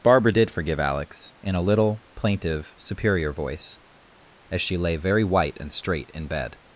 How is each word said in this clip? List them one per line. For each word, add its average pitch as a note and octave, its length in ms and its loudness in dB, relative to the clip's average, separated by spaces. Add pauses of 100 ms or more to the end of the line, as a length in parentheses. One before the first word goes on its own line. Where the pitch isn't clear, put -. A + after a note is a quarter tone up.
Barbara A#2 280 6
did A2 200 4
forgive D#2 300 -2
Alex, C#2+ 640 -4
in F#2+ 140 -2
a F2 60 0
little, G#2+ 420 2 (100)
plaintive, E2+ 640 -4
superior F2 540 -2
voice, D2 480 -6 (680)
as F2 100 -2
she - 160 -2
lay E2+ 220 0
very G2 260 2
white F2+ 380 2
and D2 100 -10
straight D#2+ 420 -4
in D#2+ 140 -8
bed. C#2 300 -6 (180)